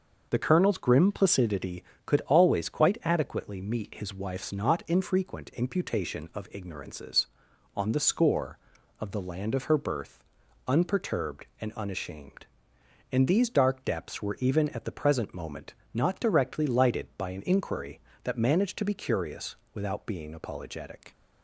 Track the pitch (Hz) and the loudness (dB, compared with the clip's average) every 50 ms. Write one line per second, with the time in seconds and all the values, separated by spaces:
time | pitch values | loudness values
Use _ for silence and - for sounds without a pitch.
0 | _ _ _ _ _ _ 123 113 - - 156 170 190 202 185 - - 127 123 135 | _ _ _ _ _ _ -4 -2 4 6 6 6 6 4 2 0 4 6 6 8
1 | 175 202 196 - 196 185 - - 123 107 104 92 - 92 90 90 - - - _ | 6 4 4 2 2 2 4 2 2 2 0 -2 -2 -4 -6 -8 -10 -14 -20 _
2 | _ - 143 139 - - 143 165 185 165 113 85 - - - - 156 - 104 - | _ 0 0 0 2 4 6 6 6 6 4 0 0 -4 2 4 4 4 4 0
3 | - 160 170 156 139 - - 104 - - 104 95 92 104 117 117 107 - - - | -2 -2 0 0 0 -2 -4 -6 -4 -4 -8 -6 -4 -2 -2 -4 -4 -6 -8 -8
4 | 104 92 95 95 98 95 92 92 - - 101 98 98 123 160 - - - 170 185 | -8 -8 -6 -6 -6 -6 -6 -6 -6 -6 -6 -2 2 2 0 0 0 0 0 0
5 | 185 - 190 190 185 - - 80 73 - - - 120 131 - 185 175 - - 107 | 2 2 0 0 0 -2 -8 -10 -10 -10 -4 -4 -4 -2 -2 -4 -4 -2 -2 -2
6 | 90 - - 85 - - _ 104 95 - - 104 90 90 80 73 67 - - - | -2 -2 -6 -8 -8 -8 _ -10 -10 -8 -12 -10 -10 -8 -10 -10 -10 -12 -12 -14
7 | 65 65 - - - _ _ _ _ _ _ _ _ _ _ - 98 107 117 147 | -14 -4 -4 -4 -4 _ _ _ _ _ _ _ _ _ _ -2 0 0 0 0
8 | - - - - 165 151 98 78 69 64 - _ _ _ _ - _ _ _ _ | 0 0 2 4 4 4 4 2 -2 -4 -10 _ _ _ _ -20 _ _ _ _
9 | - 98 104 104 92 92 85 90 101 110 120 135 - - 160 143 - 98 78 71 | -8 -6 -4 -6 -4 -4 -6 -4 -2 -2 -2 -2 2 2 2 2 2 -2 -4 -4
10 | 71 - - _ _ _ _ _ _ _ _ _ _ - 131 160 175 - 202 185 | -6 -10 -14 _ _ _ _ _ _ _ _ _ _ 2 2 2 2 2 0 -2
11 | - - - 90 82 76 71 - - _ _ _ 113 107 - - 104 101 95 - | -2 -2 -2 -2 -2 -4 -6 -10 -18 _ _ _ -8 -8 -6 -6 -6 -4 -4 -6
12 | - - 80 76 71 - - - - _ _ _ _ _ _ _ _ _ _ _ | -8 -10 -10 -12 -14 -16 -18 -20 -20 _ _ _ _ _ _ _ _ _ _ _
13 | _ _ - 131 131 131 185 220 247 - - 143 131 131 131 - _ - 85 82 | _ _ 2 2 4 4 4 2 2 4 4 4 4 4 2 0 _ -4 -4 -4
14 | - - - - - 101 104 - 127 127 131 156 151 151 - 113 - 113 - - | -6 -10 -10 -6 -4 -4 -2 0 0 2 2 2 2 0 -2 -6 -8 -8 -10 0
15 | - 143 143 127 107 90 - 92 85 78 71 71 - - - _ _ _ - 113 | 2 2 2 2 0 -4 -6 -8 -8 -8 -8 -10 -12 -14 -20 _ _ _ -2 0
16 | 127 175 190 - - 226 185 151 127 - - - 156 139 120 123 131 127 110 73 | 0 0 0 0 -2 2 4 4 2 2 -2 -2 -2 2 4 4 4 4 2 0
17 | 71 - _ - 98 90 92 95 - - - - - - 95 - 73 71 - - | -8 -8 _ -6 -6 -4 -4 -6 0 2 2 2 2 -2 -6 -6 -6 -10 -12 -16
18 | _ _ - _ _ 127 - 120 113 127 151 180 202 - - - 185 196 202 - | _ _ -20 _ _ -6 -2 2 2 2 4 2 0 -2 -2 -4 -2 -2 -2 -4
19 | - - 117 98 87 76 73 - - - - _ _ _ _ 107 98 98 95 - | -2 -2 0 0 0 -4 -6 -10 -12 -12 -14 _ _ _ _ -6 -4 -4 -4 -4
20 | _ - 98 87 78 76 80 80 - - 76 71 71 67 - 80 73 71 - - | _ -6 -6 -6 -6 -10 -10 -10 -10 -8 -8 -8 -8 -8 -8 -10 -10 -10 -14 -18
21 | - - _ _ _ _ _ _ | -18 -20 _ _ _ _ _ _